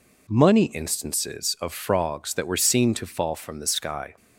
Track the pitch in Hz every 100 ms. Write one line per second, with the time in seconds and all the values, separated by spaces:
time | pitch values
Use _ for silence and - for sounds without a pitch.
0 | _ _ - 107 160 220 - 80 78 -
1 | 78 - - - - - 87 - - 95
2 | 82 73 - - 80 90 - 127 120 104
3 | 90 - 80 80 - 78 76 - 80 73
4 | 69 - _